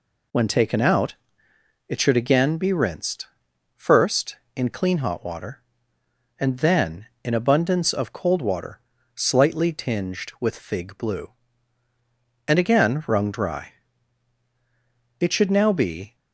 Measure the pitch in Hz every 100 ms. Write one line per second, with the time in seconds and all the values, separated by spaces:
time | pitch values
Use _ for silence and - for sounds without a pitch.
0 | _ _ _ 120 113 - 110 110 135 151
1 | 110 - _ _ _ _ _ _ _ -
2 | - 123 120 131 135 160 185 180 107 80
3 | - - - _ _ _ _ _ - 139
4 | 170 - - - _ - 127 - 185 175
5 | 127 87 - 82 92 143 _ _ _ _
6 | _ _ _ _ 135 127 156 180 87 85
7 | 107 _ 120 117 123 147 170 185 165 -
8 | 123 - 175 180 117 90 - - _ _
9 | _ - - 127 151 160 151 - - 110
10 | 92 92 - - 117 - - 98 92 -
11 | 113 90 - _ _ _ _ _ _ _
12 | _ _ _ _ - 156 175 226 110 143
13 | 151 107 104 101 95 71 - _ _ _
14 | _ _ _ _ _ _ _ _ _ _
15 | _ _ 175 - 196 196 214 180 98 80
16 | 98 _ _